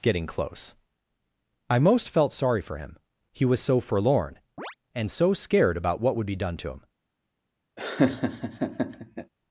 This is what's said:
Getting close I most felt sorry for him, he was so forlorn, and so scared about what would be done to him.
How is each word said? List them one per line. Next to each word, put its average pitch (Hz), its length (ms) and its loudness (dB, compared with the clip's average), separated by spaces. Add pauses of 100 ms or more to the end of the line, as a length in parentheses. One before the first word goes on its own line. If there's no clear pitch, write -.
Getting 90 240 0
close - 480 -8 (960)
I 123 80 4
most 190 320 4
felt 151 240 2
sorry 123 280 0
for - 180 -10
him, 69 180 -14 (340)
he - 140 0
was 123 160 2
so 127 180 2
forlorn, 101 600 0 (560)
and 110 160 -4
so 185 240 2
scared 113 420 2
about 87 240 -2
what 117 160 0
would 107 120 -2
be 101 160 -4
done 87 140 -4
to 78 140 -8
him. 67 140 -16 (2750)